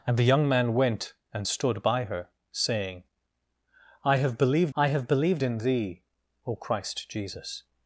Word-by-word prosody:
And 120 -1 +2
the 125 0 +5
young 140 +2 +5
man 125 -3 +3
went 120 -4 +1 0.2
and 105 -3 -4
stood 110 -1 0
by 125 +3 +2
her, 90 0 -7 0.2
saying," 95 -6 -1 1.0
I 140 0 +5
have 130 -3 0
believed 140 +3 +3
I 145 0 +4
have 140 -3 -1
believed 150 +3 +2
in 120 -3 0
thee, 110 -7 -1 0.4
O - - -4
Christ - - -4
Jesus." 100 -4 -8
125 Hz, 160 wpm, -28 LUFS, 110-140 Hz, 1.0 s, the